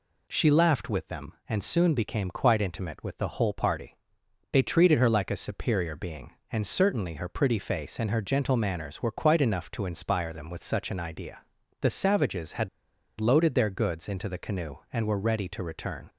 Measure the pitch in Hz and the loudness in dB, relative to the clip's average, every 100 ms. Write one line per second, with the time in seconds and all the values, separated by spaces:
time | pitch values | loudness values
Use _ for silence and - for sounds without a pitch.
0 | _ _ _ - 151 147 170 143 - 101 | _ _ _ 2 6 6 6 2 0 -2
1 | - 80 69 - - 107 - 175 175 123 | -2 -10 -10 -14 -4 0 2 4 4 2
2 | 107 107 95 - 131 110 98 - 90 76 | 0 -2 -4 2 2 4 0 -2 -8 -6
3 | 101 - 95 - 113 - 101 80 64 _ | -10 -4 -6 0 -2 2 -2 -2 -8 _
4 | _ _ _ _ _ 135 - 165 175 139 | _ _ _ _ _ 0 2 4 4 6
5 | 123 110 95 101 - - - 107 85 78 | 4 4 0 -2 -4 -4 0 0 -2 -6
6 | 90 76 - _ _ 113 101 - 196 131 | -8 -8 -14 _ _ -2 0 2 2 2
7 | 90 80 87 - 131 113 - 87 76 - | -4 -6 -8 0 0 0 -2 -6 -4 -4
8 | 107 113 98 139 139 127 104 87 78 - | 0 -2 0 0 2 0 0 -2 -6 -4
9 | 120 - 151 160 127 92 - - 95 85 | -6 0 2 4 2 0 -4 -6 -4 -4
10 | - 95 82 80 80 87 - 107 - 95 | -2 0 -2 -6 -8 -6 -2 -2 -2 -6
11 | 85 82 85 - _ _ _ _ 123 - | -6 -8 -10 -12 _ _ _ _ 0 2
12 | 190 202 135 95 80 - 110 _ _ _ | 2 2 0 -2 -6 -4 -6 _ _ _
13 | _ - 110 143 170 127 107 95 104 82 | _ -2 4 4 4 2 0 0 0 0
14 | - 98 101 90 - 95 80 69 _ 120 | -4 -4 -4 -6 -4 -4 -4 -8 _ -4
15 | 107 101 107 110 92 - 85 - 98 73 | 0 0 0 0 -2 -4 -6 -6 -6 -8
16 | 85 | -12